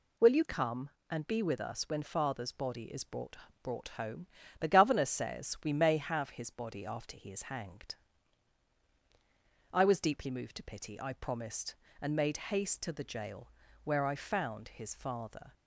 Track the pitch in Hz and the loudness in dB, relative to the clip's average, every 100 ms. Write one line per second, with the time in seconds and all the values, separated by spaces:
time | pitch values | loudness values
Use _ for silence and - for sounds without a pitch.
0 | _ _ 233 285 320 - 120 120 139 _ | _ _ 8 8 2 0 -2 -2 -8 _
1 | _ 160 151 220 185 120 117 117 - 151 | _ -6 -2 0 0 0 -2 -6 -4 -4
2 | 147 170 147 135 123 - 135 120 113 131 | -2 0 0 0 -6 -4 -6 -6 -8 -8
3 | - 120 123 - - _ - 120 - - | -8 -8 -8 -12 -20 _ -8 -8 -8 -6
4 | 110 135 180 - - - 160 190 220 226 | -6 -6 -14 -18 -20 -6 6 8 8 6
5 | 135 - 117 60 - - 156 147 160 156 | 2 0 -2 -4 -8 -4 -2 4 6 4
6 | - 160 139 - 120 - 117 101 95 117 | 0 -4 -4 -6 -10 -8 -8 -8 -6 -8
7 | - - - 95 - 131 98 87 - - | -10 -14 -8 -8 -6 -8 -8 -14 -16 -16
8 | _ _ _ _ _ _ _ _ _ _ | _ _ _ _ _ _ _ _ _ _
9 | _ _ _ _ _ _ _ 180 196 190 | _ _ _ _ _ _ _ 4 6 8
10 | 160 143 139 127 120 - - 101 - 104 | 4 0 -4 -4 -6 -10 -12 -12 -10 -8
11 | 135 127 - 120 113 - - - - - | -8 -6 -4 -4 -4 -6 -6 -10 -20 -6
12 | 147 151 147 147 - 202 202 - - 147 | -2 2 2 0 -2 -2 0 -2 -4 -6
13 | 139 117 104 101 - - - - 151 147 | -6 -6 -6 -8 -14 -20 -20 -12 0 2
14 | 139 143 - 208 139 107 107 - 110 - | 2 -2 -2 0 0 -6 -12 -8 -8 -4
15 | 139 120 110 - 135 - | -4 -4 -6 -12 -18 -20